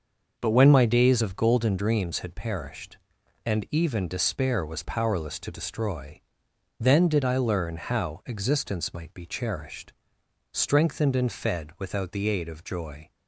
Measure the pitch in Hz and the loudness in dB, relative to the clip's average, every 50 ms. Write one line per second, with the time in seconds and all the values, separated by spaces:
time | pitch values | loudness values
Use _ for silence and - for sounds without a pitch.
0 | _ _ _ _ _ _ _ _ - 113 110 123 135 143 147 135 123 110 117 120 | _ _ _ _ _ _ _ _ -2 2 6 8 8 8 8 8 6 4 4 4
1 | 123 127 131 110 117 98 92 - 113 113 120 120 113 110 98 92 104 107 113 110 | 4 4 4 2 0 -4 -2 0 2 2 4 4 2 0 0 0 0 0 0 0
2 | 92 85 82 - - 90 - - - 117 104 85 71 69 - - - - - _ | 0 -2 -4 -6 -8 -8 -8 -6 -6 -4 -4 -4 -6 -8 -12 -14 -18 -18 -20 _
3 | _ _ _ _ _ _ _ _ _ 120 107 107 101 - - 156 170 160 120 104 | _ _ _ _ _ _ _ _ _ 0 0 0 0 0 0 0 0 2 0 -2
4 | 92 82 92 - - - - - 131 135 127 98 80 76 80 80 - - - 113 | -2 -2 -2 -4 -4 -4 -2 -2 -2 0 0 0 -2 -2 -6 -6 -6 -4 -2 0
5 | 113 113 104 85 78 76 - - - - 87 - - - - - 113 104 87 73 | 0 0 0 0 -2 -4 -8 -8 -10 -10 -10 -8 -10 -10 -6 -4 -2 -2 -2 -6
6 | 67 71 78 - _ _ _ _ _ _ _ _ _ _ _ _ 110 127 135 165 | -8 -12 -16 -20 _ _ _ _ _ _ _ _ _ _ _ _ 2 4 6 6
7 | 180 170 151 147 131 127 127 131 127 113 104 95 87 82 82 82 - - 123 117 | 4 4 2 2 2 2 0 0 2 2 2 0 0 -2 -4 -8 -6 -4 -2 -2
8 | 92 78 78 - _ - 117 98 98 120 147 147 - - 101 87 - - - 87 | -2 -4 -6 -10 _ -10 -8 -4 0 0 0 0 0 -4 -4 -4 -4 -6 -8 -10
9 | 85 82 _ - 87 - - - 123 117 98 78 78 - - - - - _ _ | -12 -10 _ -12 -10 -10 -6 -4 -4 -4 -4 -4 -6 -10 -12 -14 -16 -18 _ _
10 | _ _ _ _ _ _ _ _ _ _ - - - - 139 147 160 156 - - | _ _ _ _ _ _ _ _ _ _ -6 -4 -2 2 4 4 4 2 2 2
11 | 151 139 123 127 123 120 - - - 113 92 85 78 78 - _ 98 - - 101 | 2 2 2 2 0 0 -2 -2 -2 -2 -2 -2 -6 -10 -8 _ -6 -4 -2 -4
12 | 95 90 - 98 98 107 107 92 82 82 80 78 - - 95 87 82 78 73 76 | -4 -4 -4 -2 -2 0 0 -2 -2 -6 -8 -10 -8 -6 -6 -6 -6 -6 -10 -12
13 | 80 _ _ _ _ | -16 _ _ _ _